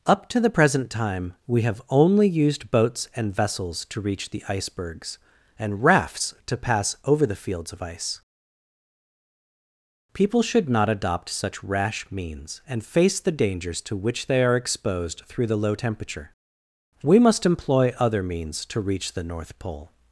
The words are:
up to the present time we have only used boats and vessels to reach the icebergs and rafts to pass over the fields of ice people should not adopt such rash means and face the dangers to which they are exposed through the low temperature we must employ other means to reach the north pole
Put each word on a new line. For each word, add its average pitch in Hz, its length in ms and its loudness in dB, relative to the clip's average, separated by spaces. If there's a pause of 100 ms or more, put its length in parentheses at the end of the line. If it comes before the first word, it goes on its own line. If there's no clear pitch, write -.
up - 220 2
to 247 100 -2
the 233 100 2
present 139 400 2
time 95 460 -4 (100)
we 120 160 2
have 110 200 -2 (100)
only 190 360 6
used 147 440 0
boats 120 440 2
and 104 200 -4
vessels 101 500 -4
to - 160 -8
reach 101 300 -4
the 107 180 -10
icebergs 92 720 -8 (400)
and 104 240 -4
rafts - 500 2 (140)
to 127 100 -4
pass 110 380 0 (100)
over 147 220 4
the 101 80 -4
fields 87 360 -8
of 90 120 -12
ice - 360 -10 (1900)
people 214 300 2
should 220 260 0
not 110 200 4
adopt 98 400 -2
such - 340 -6
rash 98 480 -2
means 80 560 -10
and 117 180 -6
face 185 360 2
the 190 100 0
dangers 92 520 -2
to - 120 -6
which 101 320 -4
they 131 160 2
are 123 140 4
exposed 90 720 -4
through 123 180 -2
the 107 100 0
low 104 200 0
temperature 104 560 -6 (720)
we 170 160 6
must 233 260 6
employ 131 540 4
other 113 240 2
means 82 440 -6
to - 140 -6
reach 95 320 -4
the 87 120 -8
north 82 340 -10
pole 76 340 -10 (180)